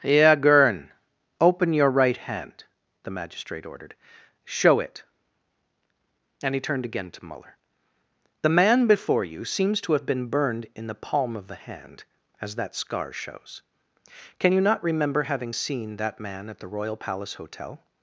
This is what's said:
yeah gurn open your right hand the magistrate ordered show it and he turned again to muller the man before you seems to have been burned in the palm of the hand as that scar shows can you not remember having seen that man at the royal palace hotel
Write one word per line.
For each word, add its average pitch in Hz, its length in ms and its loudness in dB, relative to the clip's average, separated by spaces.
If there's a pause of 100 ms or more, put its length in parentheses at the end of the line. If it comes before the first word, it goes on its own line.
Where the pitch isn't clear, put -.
yeah 151 320 6
gurn 139 560 4 (480)
open 175 340 4
your 147 160 4
right 127 280 2
hand - 460 -10 (400)
the - 80 -8
magistrate 85 540 -10
ordered 76 300 -14 (480)
show 151 360 4
it - 240 -6 (1400)
and 135 120 0
he 135 60 -2
turned 131 240 -4
again 104 260 -6
to - 140 -18
muller 78 320 -14 (840)
the 156 80 2
man 214 380 4
before 151 360 2
you 85 220 -8
seems 196 360 -2
to - 120 0
have 135 120 0
been 127 220 -2
burned 120 380 -2 (100)
in 113 120 -8
the 110 80 -6
palm 127 400 -4
of 98 120 -10
the 98 80 -10
hand 69 500 -16 (360)
as 104 140 -10
that 107 200 -6
scar 80 380 -6
shows - 480 -14 (800)
can 180 140 4
you 190 80 4
not 214 220 0
remember 151 400 0
having 127 300 -6
seen 110 460 -6
that 107 220 -4
man 101 300 -10
at 107 120 -14
the 98 60 -12
royal 104 300 -6
palace 98 380 -8
hotel 82 480 -12 (200)